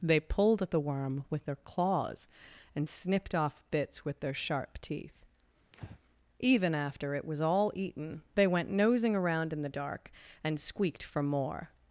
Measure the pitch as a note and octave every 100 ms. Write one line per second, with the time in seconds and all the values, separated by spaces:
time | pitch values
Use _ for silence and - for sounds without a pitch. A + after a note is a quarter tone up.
0 | E3 D#3+ - - G#3 A3 F#3 E3 D3 C#3
1 | C3+ C3+ C#3 D3+ - C#3 - - F#3 F3
2 | A#2 - - - - - - C#3+ D3+ -
3 | F3+ F#3+ - E3+ D3+ - _ D3+ C#3 -
4 | D3 C#3+ C#3+ C#3 - C#3+ - - - D#3
5 | D#3+ - - _ _ _ _ - - -
6 | _ _ _ _ B3 B3+ F3+ D#3 C#3+ -
7 | C#3+ C#3+ - D3 D#3+ F#3 G#3 - F#3+ -
8 | D#3 E3 - - G3 F3 - G3 G#3+ B3
9 | A3+ G3+ F3+ D#3+ D#3+ D#3 C#3+ C#3+ C#3+ -
10 | - - - - D#3 D3+ - - F#3 -
11 | - D3+ C#3+ C#3+ C3+ D#3 E3+ _ _